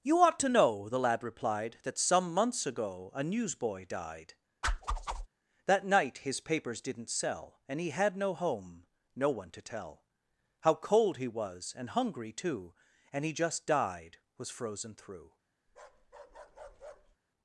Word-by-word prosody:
"You 310 +6 +5
ought 335 -2 +8
to 270 - +4
know," 110 - +5
the 130 +2 0
lad 120 -2 +3
replied, 115 -1 -3
"That 130 - -5
some 180 -1 +5
months 235 +4 +2
ago 95 -8 -5
a 140 - -4
newsboy 175 - -2
died. 80 -3 -9 1.3
That 195 +1 +5
night 195 -10 +4
his 135 -3 -3
papers 140 -8 -2
didn't 120 -4 -8
sell - - -2
And 135 +4 -4
he 170 -1 -2
had 195 +4 +2
no 195 -2 -1
home; 90 - -4 0.3
no - - +2
one - - -3
to - - -15
tell - - -11 0.5
How 160 -1 +6
cold 210 - +4
he 130 - -4
was 100 -7 -6
and 125 -1 -9
hungry 165 - -2
too, 95 - -5 0.4
And 140 +1 -3
he 160 - 0
just 165 +1 -1
died; 90 - 0 0.2
was - - -7
frozen 105 +1 -7
through. - - -17
140 Hz, 150 wpm, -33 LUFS, -, 1.3 s, ought